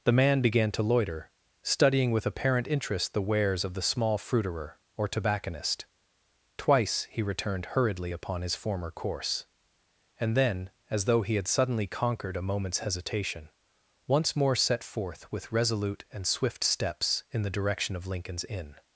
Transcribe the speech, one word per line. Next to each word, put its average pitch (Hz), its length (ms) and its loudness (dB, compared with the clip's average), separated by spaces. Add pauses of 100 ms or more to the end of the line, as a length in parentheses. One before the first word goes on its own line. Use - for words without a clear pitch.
The - 80 6
man 135 300 6
began 113 300 4
to 110 120 0
loiter, 104 460 2 (320)
studying 135 500 4
with 113 140 2
apparent 123 440 0
interest 135 440 -2
the 104 80 2
wares 98 440 2
of 92 80 -4
the 92 80 -4
small 110 360 0
fruiterer 87 640 -2 (160)
or 110 140 -2
tobacconist; 98 800 -2 (720)
twice - 540 2
he 117 100 -4
returned 98 540 -4
hurriedly 90 380 0
upon 87 320 -4
his 90 120 -4
former 87 360 -4
course; - 560 -6 (760)
and 113 160 0
then, 98 320 0 (220)
as 104 140 0
though 117 180 4
he 107 140 0
had 95 100 -2
suddenly 120 400 2
conquered 101 500 -2
a 90 60 -2
moment's 98 380 -2
hesitation, 90 680 -4 (580)
once 151 300 0
more 139 180 4
set - 280 0
forth - 500 -6
with - 180 -6
resolute 110 600 0
and 98 140 -6
swift - 360 0
steps - 680 -2
in 113 100 0
the 101 100 0
direction 101 440 -2
of 90 120 -6
Lincoln's 90 380 -6
Inn. 82 300 -8 (200)